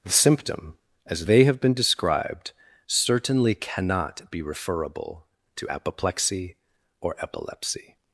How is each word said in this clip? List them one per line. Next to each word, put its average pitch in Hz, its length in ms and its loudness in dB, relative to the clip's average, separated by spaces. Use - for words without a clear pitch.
The 95 80 -8
symptom, - 640 2
as 82 220 -6
they 113 180 8
have 135 160 4
been 131 140 2
described, - 760 -2
certainly 123 680 0
cannot 92 760 -4
be 85 120 -8
referable 78 840 -8
to - 140 -10
apoplexy 90 880 -4
or 85 200 -4
epilepsy. - 760 -10